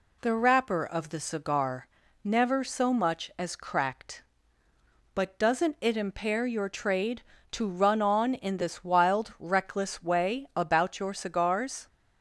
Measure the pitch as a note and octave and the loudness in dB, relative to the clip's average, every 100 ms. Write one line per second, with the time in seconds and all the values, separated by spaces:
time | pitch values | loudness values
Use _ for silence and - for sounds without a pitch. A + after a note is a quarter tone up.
0 | _ _ A#3 A3+ B3 C4 B3+ F3 D3 E3 | _ _ -2 2 4 4 2 -2 -2 -4
1 | D3+ D#3+ - D#3+ D3 D3 C3 B2+ - _ | -6 -10 -6 -6 0 0 0 -4 -12 _
2 | _ _ G3+ A3+ B3 C4+ C4 - B3 B3 | _ _ -2 2 2 0 -2 0 0 2
3 | E3+ E3 - - F3 - - E3+ C3+ - | 0 -2 -10 -8 -8 -8 -4 -2 -2 -6
4 | - - _ _ _ _ _ _ _ _ | -18 -20 _ _ _ _ _ _ _ _
5 | _ - F#3 _ G#3+ B3+ E4+ D4 A#3 A3 | _ -4 -4 _ 0 2 -2 0 -2 0
6 | G3+ - A3 G#3+ B3 A3+ G3 - G#3 F#3+ | -4 -4 -4 -2 -2 -2 -4 -4 -2 0
7 | G#3+ A#3+ - - _ - G#3+ F3+ G3 G#3+ | -2 -6 -12 -20 _ -6 -4 2 2 4
8 | G#3 G#3 A#3+ C4 F#3+ F#3 E3+ - F3+ F3+ | 2 2 0 -2 -4 -4 -4 -6 2 4
9 | F3 G3+ A3+ - E3+ F#3+ F#3 G3 G3 - | 6 4 -2 -12 0 0 0 -6 -6 -6
10 | E3+ F3 F#3 B3+ C#4 - E3 D#3+ F#3 - | 0 2 2 -2 -6 -4 2 2 2 -2
11 | G3 G3 F#3 F3 F3 F#3+ C4 - - _ | -6 -6 -4 0 2 0 -4 -10 -16 _
12 | _ _ | _ _